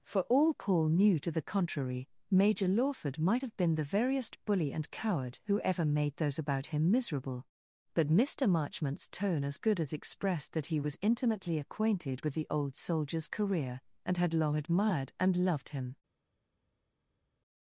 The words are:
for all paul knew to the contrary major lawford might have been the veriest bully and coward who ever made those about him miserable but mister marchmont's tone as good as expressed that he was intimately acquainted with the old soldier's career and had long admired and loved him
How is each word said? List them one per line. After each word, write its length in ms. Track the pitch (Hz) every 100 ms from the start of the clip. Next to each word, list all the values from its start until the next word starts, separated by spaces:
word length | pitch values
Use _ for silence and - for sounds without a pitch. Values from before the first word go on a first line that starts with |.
for 200 | - 202
all 300 | - 262 320
paul 360 | - - 175 156
knew 300 | 165 208 170
to 120 | 180
the 100 | 156
contrary 640 | - 202 175 - 131 127 131 - _
major 380 | 185 202 202 185
lawford 520 | 202 269 269 143 135
might 240 | 165 247
have 140 | 247 -
been 180 | 175
the 80 | 156
veriest 600 | 147 196 254 269 240 -
bully 280 | - 202 147
and 160 | 156 151
coward 480 | - 220 160 127 -
who 160 | - 202
ever 240 | 185 175
made 320 | 156 147 147 -
those 220 | 147 139
about 280 | 147 139 135
him 240 | 151 160
miserable 540 | 240 240 139 135 127 - _ _ _ _
but 140 | - 147
mister 380 | 165 277 - 233
marchmont's 640 | 170 147 - 139 139 -
tone 340 | - 202 160
as 160 | 139 143
good 220 | 220 185
as 120 | 151
expressed 600 | 151 - - 196 165 -
that 140 | 160 -
he 120 | 156
was 200 | 147 -
intimately 580 | 214 233 240 220 170 160
acquainted 640 | 143 - 220 196 135 127
with 100 | 151
the 140 | 147 147
old 280 | 151 143 -
soldier's 500 | - 165 147 165 -
career 540 | - 202 180 131 123 _ -
and 120 | - 175
had 160 | 175
long 220 | 160 151
admired 560 | 151 151 170 214 156 135 -
and 160 | 185
loved 340 | 180 180 151 -
him 280 | 139 127 135 _ _ _ _ _ _ _ _ _ _ _ _ _ _ _ _